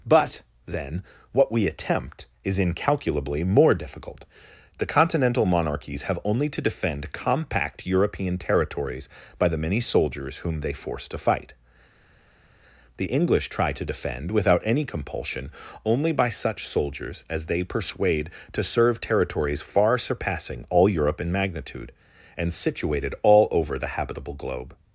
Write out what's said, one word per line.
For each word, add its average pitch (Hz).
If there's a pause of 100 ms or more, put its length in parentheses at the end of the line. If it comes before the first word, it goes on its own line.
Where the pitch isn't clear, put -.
But, 151 (240)
then, 82 (280)
what 135
we 110
attempt - (180)
is 98
incalculably 80
more 120
difficult. - (540)
The 101
continental 135
monarchies 78
have -
only 123
to 139
defend 87
compact 123
European 92
territories 71 (300)
by 90
the 80
many 85
soldiers 71
whom 80
they 73
force -
to -
fight; - (1500)
the 92
English 127
try 80
to -
defend 65
without 98
any 131
compulsion 65 (360)
only 143
by 131
such -
soldiers 71
as 80
they 85
persuade 87 (240)
to 107
serve 117
territories 80
far 110
surpassing 85
all 90
Europe 78
in 85
magnitude, 82 (440)
and 85
situated -
all 107
over 73
the -
habitable 73
globe. 64 (180)